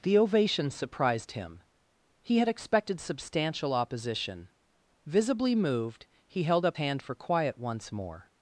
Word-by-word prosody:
The 195 +3 +6
ovation 210 -8 +4
surprised 125 -4 -1
him. 85 -4 -10 0.6
He 235 - +2
had 235 0 +5
expected 215 -4 +1
substantial 155 0 -2
opposition. 115 -7 -3 0.6
Visibly 240 - +2
moved, 120 - -1 0.2
he 185 -2 -3
held 170 +2 +3
up 170 -2 +2
hand 140 -3 -1
for 130 - -8
quiet 160 -1 0
once 115 -3 -7
more. 95 -6 -10
145 Hz, 135 wpm, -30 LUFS, 115-195 Hz, 0.6 s, The